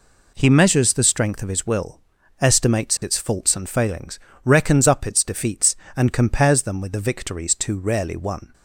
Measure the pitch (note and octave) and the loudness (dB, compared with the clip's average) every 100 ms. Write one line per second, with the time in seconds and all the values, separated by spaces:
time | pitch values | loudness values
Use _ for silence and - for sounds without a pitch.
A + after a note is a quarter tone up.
0 | _ _ _ - C3+ C#3 F#3+ D3+ A#2+ - | _ _ _ 0 4 6 6 4 0 2
1 | B2 - G#2+ G2+ G2 F#2+ - G#2+ - - | 0 0 -2 -4 -6 -6 -2 -4 -4 -14
2 | _ _ _ _ C3 - B2 A2 - - | _ _ _ _ 2 4 2 0 -2 -6
3 | - - - G2 - F#2+ F#2+ - A2+ E2 | -4 -6 -4 -2 -2 -4 -4 -2 -2 -4
4 | E2 - - - B2 D3 - C#3+ D3+ C#3 | -12 -18 -20 -8 2 2 4 4 4 2
5 | - - - G2 - F#2+ - - - - | -2 -4 -4 -4 -6 -2 -4 -4 -10 -2
6 | B2 - A#2+ - C#3+ C#3+ - F#2+ G2 G#2 | 0 2 0 4 4 2 -2 -8 -6 -4
7 | G2+ B2 - F2 E2+ - - G2 F#2+ A2 | -4 -6 -10 -8 -6 -4 -4 -4 -2 -2
8 | F2 E2+ G2 F2 - _ | -4 -6 -8 -8 -14 _